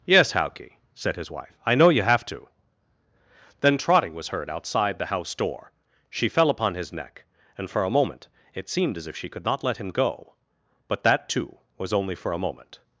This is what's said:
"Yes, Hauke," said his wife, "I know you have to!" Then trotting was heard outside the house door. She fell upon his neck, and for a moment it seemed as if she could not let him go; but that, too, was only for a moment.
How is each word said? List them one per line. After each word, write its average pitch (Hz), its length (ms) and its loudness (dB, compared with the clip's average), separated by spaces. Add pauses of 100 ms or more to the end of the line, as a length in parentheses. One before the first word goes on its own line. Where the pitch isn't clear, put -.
"Yes, 180 280 4
Hauke," - 440 -4 (160)
said - 220 -4
his 85 160 -10
wife, 71 340 -14
"I 117 100 2
know 156 140 8
you 135 120 4
have 117 240 4
to!" - 240 -12 (1120)
Then 143 160 6
trotting 135 360 2
was 80 160 -8
heard 76 200 -6
outside 101 480 -2
the 85 100 -4
house 90 260 -4
door. - 380 -6 (380)
She - 180 -2
fell 165 220 4
upon 107 260 0
his 87 160 -6
neck, 78 340 -12 (320)
and 98 120 -6
for 104 140 0
a 92 60 0
moment 107 380 -2 (260)
it - 160 -10
seemed 151 280 -2
as 80 100 -10
if 80 80 -10
she - 140 -10
could 90 160 -12
not 127 180 -2
let 127 140 -2
him 98 120 -6
go; 113 440 -4 (540)
but - 160 -4
that, 120 260 2
too, - 300 -6 (180)
was 95 160 -4
only 98 220 -2
for 90 180 -4
a 85 40 -4
moment. 71 440 -8 (180)